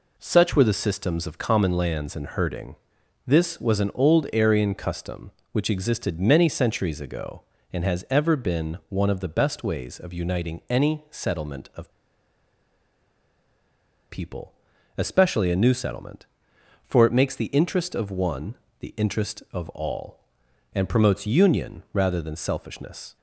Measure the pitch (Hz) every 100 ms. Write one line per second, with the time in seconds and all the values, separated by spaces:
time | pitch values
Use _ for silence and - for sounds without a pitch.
0 | _ _ - 170 175 - 117 98 107 -
1 | 92 85 82 - - 110 95 87 87 78
2 | 73 78 71 - 85 58 55 73 _ _
3 | _ _ - 147 175 - 120 104 101 -
4 | 139 165 - 113 110 107 104 95 - 85
5 | - 50 92 _ _ 113 98 95 98 117
6 | 101 82 98 156 170 - 120 - 90 76
7 | 67 58 50 - _ _ _ 87 92 90
8 | - 135 156 147 104 85 80 82 _ 95
9 | 101 95 90 - 143 - 107 78 62 -
10 | 87 87 85 90 80 82 _ 123 147 151
11 | _ - - - 73 67 - - - _
12 | _ _ _ _ _ _ _ _ _ _
13 | _ _ _ _ _ _ _ _ _ _
14 | _ - 82 67 - _ _ _ _ -
15 | 92 - 185 - 90 87 120 127 - 57
16 | 50 - - _ _ _ _ _ _ 123
17 | 117 123 135 - 110 139 170 185 165 -
18 | 101 92 90 67 82 - _ _ - -
19 | 107 110 101 - - 95 82 - 78 52
20 | 50 - _ _ _ _ _ 98 95 110
21 | 107 95 101 135 196 107 60 50 - 98
22 | 95 87 78 78 - 80 - - - -
23 | - _